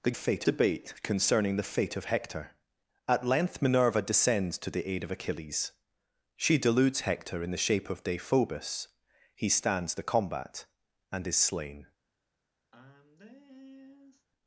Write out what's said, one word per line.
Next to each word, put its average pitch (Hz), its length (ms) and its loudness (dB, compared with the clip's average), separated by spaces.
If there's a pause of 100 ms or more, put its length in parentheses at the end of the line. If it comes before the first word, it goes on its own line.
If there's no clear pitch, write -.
The 123 100 4
fate - 340 0
debate 113 600 2
concerning 101 540 2
the 101 60 0
fate - 340 -2
of 95 80 -6
Hector; - 460 -4 (580)
at 123 160 4
length 143 360 0
Minerva 127 400 4
descends 98 580 2
to - 120 -6
the 92 180 -4
aid 92 140 -4
of 82 80 -8
Achilles. 78 640 -6 (640)
She - 200 2
deludes 131 440 4
Hector 87 420 -4
in 87 80 -4
the 90 140 -2
shape 101 240 0
of 90 160 -6
Deiphobus; 90 840 -2 (480)
he 104 140 -2
stands 92 460 0
the - 120 -6
combat, 87 600 -4 (440)
and 92 160 -4
is 85 80 -2
slain. 73 520 -2 (2500)